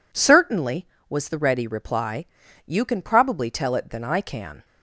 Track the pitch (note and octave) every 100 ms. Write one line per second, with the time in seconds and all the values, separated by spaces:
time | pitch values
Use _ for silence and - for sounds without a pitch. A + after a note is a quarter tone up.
0 | _ - - D#4 E4+ G3+ D3 E3+ - _
1 | _ D3 - D#3 D3 B2+ A#2 A2 - A#2
2 | A2+ A2+ - _ - - - E3+ B3 G#3
3 | - A3+ C4 F3 A#2+ - C3+ B2 - A2+
4 | A#2 F3 - B2 F2+ D2 _ _